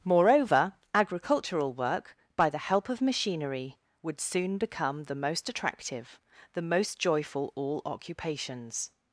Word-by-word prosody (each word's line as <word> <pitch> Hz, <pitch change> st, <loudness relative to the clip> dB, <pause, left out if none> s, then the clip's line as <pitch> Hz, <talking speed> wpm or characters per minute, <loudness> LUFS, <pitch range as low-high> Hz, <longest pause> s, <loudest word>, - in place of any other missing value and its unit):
Moreover, 195 Hz, -, +7 dB, 0.2 s
agricultural 180 Hz, -, +2 dB
work, 125 Hz, 0 st, -3 dB, 0.2 s
by 165 Hz, -3 st, +6 dB
the 150 Hz, -, -4 dB
help 195 Hz, +8 st, +1 dB
of 255 Hz, -1 st, -3 dB
machinery, 150 Hz, -, -1 dB, 0.2 s
would 160 Hz, -3 st, -6 dB
soon 185 Hz, +1 st, 0 dB
become 150 Hz, -9 st, -2 dB
the 140 Hz, -1 st, -6 dB
most 140 Hz, -, -2 dB
attractive 250 Hz, -, -5 dB, 0.3 s
the 175 Hz, -, -3 dB
most 175 Hz, +5 st, +1 dB
joyful 150 Hz, -5 st, 0 dB
all 140 Hz, +2 st, -3 dB
occupations. 135 Hz, -8 st, -6 dB
165 Hz, 125 wpm, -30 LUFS, 140-195 Hz, 0.3 s, Moreover